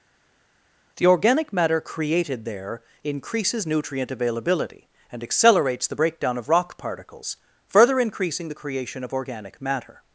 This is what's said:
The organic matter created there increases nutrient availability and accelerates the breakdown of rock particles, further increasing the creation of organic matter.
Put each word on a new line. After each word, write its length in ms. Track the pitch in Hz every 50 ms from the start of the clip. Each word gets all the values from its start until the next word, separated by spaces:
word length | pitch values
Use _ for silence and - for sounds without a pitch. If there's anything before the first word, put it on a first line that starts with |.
| _ _ _ _ _ _ _ _ _ _ _ _ _ _ _ _ _ _ _
The 100 | - 175
organic 460 | 180 180 165 147 226 262 302 302 -
matter 280 | - 185 170 160 160 160
created 640 | 156 - - 160 156 147 160 175 165 151 135 117 110
there 380 | 113 104 95 95 98 113 120 _ _ _ _ -
increases 640 | 147 143 143 - - - 226 202 - - 233 175
nutrient 460 | 160 156 156 147 - 143 135 127 120
availability 800 | 131 110 123 120 117 117 113 160 185 160 123 - - - _ _ _ _ _ _
and 120 | - 117 113
accelerates 640 | - - - - 233 208 180 147 135 127 127 -
the 80 | - 135
breakdown 440 | 120 156 170 165 _ 147 127 120
of 120 | 123 113 135
rock 280 | 160 175 180 175 -
particles, 600 | - - 117 95 - - - - - - - - _ _ _ _ _ _
further 320 | _ - 202 233 240 269 262
increasing 500 | 240 220 - - 190 170 - - 170 160
the 60 | 151
creation 480 | - - 147 135 131 131 - - 135 127
of 100 | 120 135
organic 480 | 131 131 123 120 110 104 98 - _
matter. 420 | 139 131 139 127 - - 113 - _ _